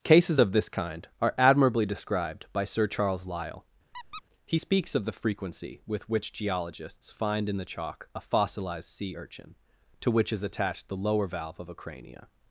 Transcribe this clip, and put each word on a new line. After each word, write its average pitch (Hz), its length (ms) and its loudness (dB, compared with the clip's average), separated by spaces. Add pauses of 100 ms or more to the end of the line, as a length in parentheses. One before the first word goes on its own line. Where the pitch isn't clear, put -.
Cases 160 380 8
of 98 140 6
this 110 160 4
kind 85 400 -6 (120)
are 113 160 0
admirably 127 480 6
described 90 680 -4
by 101 100 0
Sir 107 240 0
Charles 95 380 -2
Lyell. 85 400 -8 (800)
He - 140 0
speaks - 380 0
of 107 120 0
the 107 60 -2
frequency 95 760 -6
with 107 240 -4
which 107 240 -2
geologists 90 760 -6
find 104 380 -2
in 98 80 -2
the 92 80 -4
chalk - 500 -10
a - 60 -6
fossilized 95 720 -2
sea 95 260 -6
urchin, - 380 -14 (460)
to 127 100 2
which 110 220 2
is 98 100 -2
attached 98 460 -4
the 101 80 -4
lower 104 320 0
valve 82 320 -8
of 87 100 -10
a 85 60 -12
Crania. 64 500 -14 (240)